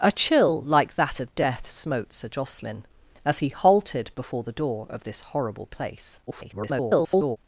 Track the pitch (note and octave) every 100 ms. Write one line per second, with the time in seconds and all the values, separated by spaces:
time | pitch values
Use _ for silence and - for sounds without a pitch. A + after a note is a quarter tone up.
0 | G3+ - - D#4 D#3+ A#2+ C3+ D3+ C3 -
1 | D3+ - B2 - C#3+ A#2+ - - D#3 B2+
2 | G#2 - A2+ C#3 C3+ - A2+ G#2+ - _
3 | _ - D3 C#3+ C#3+ - F#3 G3+ G3+ C3
4 | A2+ - - B2 A#2 A#2 D3 A2 A2+ A#2
5 | A2 - - D3 A#2 G#2+ G2+ - B2 A#2+
6 | - - - - - - G#2 C#3 A#2 E3+
7 | E3 F#3+ D3 A2+